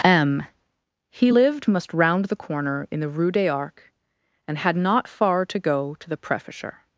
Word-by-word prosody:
M. 155 -6 +5 0.6
He 245 0 +3
lived 250 +2 +4
must 180 -5 0
round 170 +4 +3
the 215 - -4
corner 145 -5 -5
in - - -5
the 150 - -3
Rue 165 +4 -1
des 195 -1 +1
Arcs, 140 -1 -5 0.6
and 150 0 -5
had 175 +3 +1
not 195 +8 +2
far 185 -3 +1
to 205 - -4
go 145 -5 -2
to 165 - -20
the 155 - -4
Prefecture. - - -8
175 Hz, 180 wpm, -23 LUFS, 150-200 Hz, 0.6 s, M